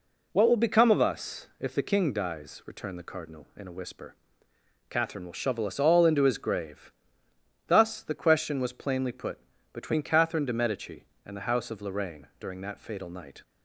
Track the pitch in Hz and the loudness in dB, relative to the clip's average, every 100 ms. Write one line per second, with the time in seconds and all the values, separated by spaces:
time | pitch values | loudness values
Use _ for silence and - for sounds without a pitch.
0 | _ _ _ 180 240 233 226 220 233 175 | _ _ _ 2 4 4 4 6 6 6
1 | 110 85 - - - _ 131 - - 202 | 4 0 -10 -12 -18 _ -4 -2 0 0
2 | 170 107 90 80 73 - - - 101 90 | 2 0 -4 -6 -12 -16 -16 -10 -8 -8
3 | 85 95 80 80 76 - 95 87 90 - | -8 -10 -10 -14 -16 -14 -12 -10 -10 -12
4 | 76 _ _ _ _ _ _ _ _ 123 | -16 _ _ _ _ _ _ _ _ -2
5 | 120 101 90 - 135 117 104 - 147 175 | -2 -6 -10 -4 -4 -2 -4 2 6 8
6 | 170 151 135 113 - 95 78 76 - _ | 6 6 4 2 -2 -2 -2 -12 -20 _
7 | _ _ _ _ _ _ _ 185 220 - | _ _ _ _ _ _ _ 4 4 -2
8 | - 151 165 156 - 139 127 - 143 131 | -8 0 4 2 2 -2 -2 -4 -4 -2
9 | 131 - 104 - _ _ _ 120 - 151 | -2 -4 -8 -8 _ _ _ -14 -2 -2
10 | 139 156 165 165 135 117 120 101 - 80 | 2 2 2 0 -2 0 -2 -2 -6 -14
11 | _ _ - 101 98 120 - 104 101 95 | _ _ -12 -8 -2 -2 -2 -6 -4 -4
12 | 95 78 73 _ 98 92 98 101 - 101 | -4 -8 -18 _ -10 -8 -8 -10 -10 -8
13 | 87 90 73 - _ _ | -8 -10 -12 -18 _ _